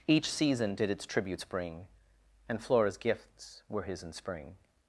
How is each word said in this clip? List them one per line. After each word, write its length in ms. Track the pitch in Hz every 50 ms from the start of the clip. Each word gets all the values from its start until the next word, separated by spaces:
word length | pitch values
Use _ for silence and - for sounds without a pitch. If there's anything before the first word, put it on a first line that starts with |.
| _
Each 220 | - 156 156 151 -
season 460 | - - 156 147 135 117 117 101 98
did 160 | 95 113 101
its 160 | - - -
tributes 380 | - - 120 98 95 90 - -
bring, 420 | - - 92 87 85 80 82 95 - - - _ _ _ _ _ _ _ _ _
And 140 | - 117 110
Flora's 360 | - - 135 117 107 101 95
gifts 640 | - - 117 107 - - - _ - - - - - _
were 160 | _ 107 104 92
his 180 | 101 92 85
in 100 | 90 85
spring. 440 | 78 - _ 98 90 78 71 73 95 - _ _ _ _ _